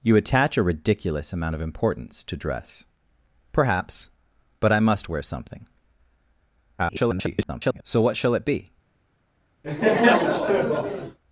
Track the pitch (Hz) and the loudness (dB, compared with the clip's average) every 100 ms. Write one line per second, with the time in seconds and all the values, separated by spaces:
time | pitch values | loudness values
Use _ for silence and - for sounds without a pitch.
0 | 117 107 - 127 139 - 90 78 - 104 | 6 4 6 2 2 2 0 2 0 0
1 | 90 73 73 87 82 78 80 - 113 58 | 0 -4 -4 -4 -4 -4 -6 -2 -2 -2
2 | 60 - - 82 76 62 - - - _ | -8 -10 -10 -8 -6 -6 -8 -14 -16 _
3 | _ _ _ _ _ - 135 92 - - | _ _ _ _ _ 0 2 0 -2 -12
4 | - _ _ _ _ _ 107 107 110 101 | -12 _ _ _ _ _ 2 4 4 0
5 | - 78 - 69 - - - _ _ _ | -2 -6 -4 -6 -12 -18 -20 _ _ _
6 | _ _ _ _ _ _ _ - 85 - | _ _ _ _ _ _ _ -2 -2 2
7 | 120 95 - - - 65 - - - 117 | 0 0 -2 -4 -6 -4 -4 -4 -2 2
8 | 113 107 123 113 147 135 - _ _ _ | 2 2 0 0 -2 -4 -6 _ _ _
9 | _ _ _ _ _ _ 151 156 220 - | _ _ _ _ _ _ -10 0 2 4
10 | 233 - - - - 196 117 - - - | 4 4 2 -2 0 0 0 -2 -4 -8
11 | - - _ | -12 -18 _